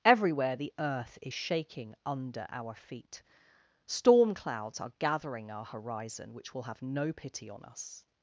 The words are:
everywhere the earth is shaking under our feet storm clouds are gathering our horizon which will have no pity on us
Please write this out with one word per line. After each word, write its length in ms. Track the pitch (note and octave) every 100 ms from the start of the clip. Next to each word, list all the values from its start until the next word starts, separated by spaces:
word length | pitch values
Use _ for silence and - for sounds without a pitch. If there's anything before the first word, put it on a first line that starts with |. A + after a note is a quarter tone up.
everywhere 520 | A3 A#3+ G3 C#3+ C3
the 180 | C3 D3 -
earth 380 | D3+ C3+ A#2 -
is 120 | C3+
shaking 640 | - - E3 D#3 - A2 A2+
under 420 | - C#3 C3 A#2+ G2
our 220 | B2 A2+
feet 500 | A2 - B2 - - _ _ _ _ _ _ -
storm 460 | - B3+ A#3+ A3+
clouds 440 | G3 D#3 A#2 G#2+ -
are 140 | - _
gathering 500 | D#3 D3+ D3+ A#2+ G#2+
our 160 | G#2+
horizon 720 | A2 A2+ A2+ A2 A2+ - A2+
which 180 | A#2 -
will 100 | C3
have 200 | A#2+ A2+
no 280 | C3 C#3 D3+
pity 380 | - C#3 - G#2+
on 140 | G2+
us 400 | - A#2 - - _ _